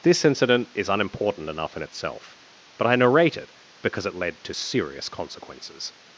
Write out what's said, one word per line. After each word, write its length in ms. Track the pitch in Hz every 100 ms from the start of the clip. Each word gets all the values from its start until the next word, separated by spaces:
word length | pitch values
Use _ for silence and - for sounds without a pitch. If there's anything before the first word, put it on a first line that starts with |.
This 220 | 165 170
incident 440 | 156 135 127 123 113
is 160 | - 95
unimportant 600 | 101 98 - 104 98 78
enough 280 | 78 78 -
in 60 |
itself, 520 | 76 - 78 57 - - - - - -
but 100 | 113
I 80 |
narrate 420 | 123 123 147 170 -
it 140 | - - - -
because 220 | 104 -
it 100 | 95
led 280 | 90 87 -
to 80 | -
serious 580 | 85 - 123 78 69 -
consequences. 840 | - 76 - - 65 - 69 - - -